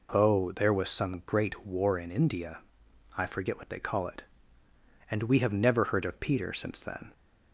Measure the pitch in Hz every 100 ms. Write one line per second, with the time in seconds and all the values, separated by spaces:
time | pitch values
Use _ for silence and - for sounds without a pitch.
0 | - 101 107 101 90 92 104 98 92 -
1 | 98 90 - 107 104 - 101 92 101 90
2 | 85 95 160 90 82 80 - _ _ -
3 | _ - 92 - 95 - - 92 - 107
4 | 90 - - _ _ - _ _ _ _
5 | - 110 110 135 117 101 120 117 101 101
6 | 87 - - 131 90 - - - - -
7 | - - _ _ _